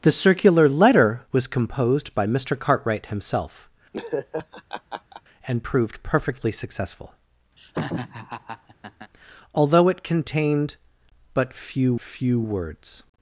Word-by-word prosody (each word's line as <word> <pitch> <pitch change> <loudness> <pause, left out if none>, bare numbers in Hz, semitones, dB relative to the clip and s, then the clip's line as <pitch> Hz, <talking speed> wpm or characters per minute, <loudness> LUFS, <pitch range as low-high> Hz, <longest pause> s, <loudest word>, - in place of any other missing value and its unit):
The 155 - +7
circular 185 -2 +6
letter 140 - +5
was 130 -1 +2
composed 130 +2 -1
by 105 - 0
Mister 130 +5 -1
Cartwright 125 -5 -1
himself, 100 -3 -6 1.8
and 120 -3 -3
proved 115 -1 -2
perfectly 135 -7 -2
successful, - - -8 2.4
although 170 +4 +5
it 185 - -2
contained 150 -2 -1 0.6
but - - -1
few 130 -2 -2
few 125 0 -3
words. 95 -8 -7
130 Hz, 90 wpm, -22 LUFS, 115-150 Hz, 2.4 s, The